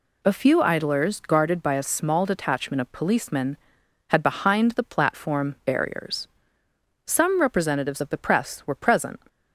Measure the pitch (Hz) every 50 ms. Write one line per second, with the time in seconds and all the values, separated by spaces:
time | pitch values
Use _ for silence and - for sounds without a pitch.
0 | _ _ _ _ _ 196 196 - - 262 311 349 - 165 170 156 156 147 143 139
1 | 151 196 208 - - - 160 156 156 160 180 175 - 151 139 135 139 - - -
2 | - 151 156 170 196 190 196 - - - 135 127 - - 139 135 127 _ - -
3 | 151 175 226 233 - - 151 135 131 135 147 _ _ _ _ _ _ _ _ _
4 | _ _ - 160 151 - - - - 196 202 208 226 233 226 - 240 _ - -
5 | 147 - - - - 160 147 143 143 143 139 _ _ - 131 - - - - -
6 | - - - - - _ _ _ _ _ _ _ _ _ _ _ _ _ _ _
7 | _ - - - 320 370 392 359 311 254 - 185 165 156 143 143 139 143 135 -
8 | 143 - 160 - - - 196 127 - - - - - - 135 _ - - 233 175
9 | - 131 85 - _ _ _ _ _ _